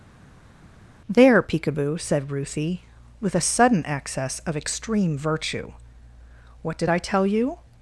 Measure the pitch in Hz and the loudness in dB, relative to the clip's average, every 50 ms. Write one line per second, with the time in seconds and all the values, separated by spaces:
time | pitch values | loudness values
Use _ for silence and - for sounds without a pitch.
0 | _ - - - - - - - - - - - - - - - - - - - | _ -20 -20 -20 -20 -20 -20 -20 -20 -20 -20 -20 -20 -20 -20 -20 -20 -20 -20 -20
1 | - - 190 240 254 269 240 190 - - - 151 - 156 143 151 143 143 151 170 | -10 0 6 8 8 8 8 6 4 2 -4 -2 -2 -2 -2 -2 -2 -2 -4 -6
2 | - - 170 143 135 143 143 139 139 - - 151 151 165 185 180 - - - - | -2 -2 -2 -2 -2 -4 -6 -8 -8 -6 -6 -6 -4 -4 -4 -6 -10 -20 -20 -20
3 | - - - - 226 185 - 175 - - - - 240 254 247 170 135 - 147 135 | -20 -20 -14 -6 -6 -2 -2 0 -2 0 4 4 4 4 4 2 0 -2 -6 -6
4 | - - - 143 131 131 - - - 185 147 151 - - - - - - 220 208 | -6 -8 -8 -6 -6 -6 -8 -8 -8 -6 -6 -6 -6 -8 -10 -8 -6 -2 0 0
5 | 196 165 151 135 151 156 156 156 - - - 107 - - - - - - - - | 0 0 -2 -2 -2 -2 -2 -2 -4 -6 -8 -8 -10 -12 -16 -20 -20 -20 -20 -20
6 | - - - - - - - - - - - - - 165 165 - 170 160 170 180 | -20 -20 -20 -20 -20 -20 -20 -20 -20 -20 -20 -10 -10 -10 -4 -2 0 0 0 0
7 | - - - 190 190 196 208 220 240 277 277 - - - - - | 0 0 0 2 2 2 2 0 0 -2 -4 -8 -18 -20 -20 -20